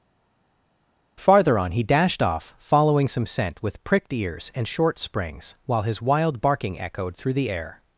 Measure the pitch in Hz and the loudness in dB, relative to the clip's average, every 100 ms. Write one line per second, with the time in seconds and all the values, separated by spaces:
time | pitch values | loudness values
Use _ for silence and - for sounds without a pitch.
0 | _ _ _ _ _ _ _ _ _ _ | _ _ _ _ _ _ _ _ _ _
1 | _ - - 202 165 110 90 110 107 139 | _ 0 6 6 6 2 0 -2 2 2
2 | 180 - 107 82 - - - 147 151 147 | 2 0 0 -2 -8 -20 2 4 4 4
3 | 135 - 113 - 92 - 104 - - 196 | 2 0 -2 -2 -4 -4 -6 -6 -2 -2
4 | _ 123 92 78 - - 113 - 165 - | _ -4 -4 -6 -8 -6 -4 0 -2 -2
5 | - 110 85 76 - - - 117 107 107 | -6 -4 -6 -8 -12 -10 -4 -2 -2 -2
6 | 120 147 160 123 139 143 104 87 90 - | 0 0 0 0 -2 0 -4 -6 -10 -6
7 | 92 87 131 131 123 90 78 - _ | -8 -4 -4 -2 -2 -6 -8 -16 _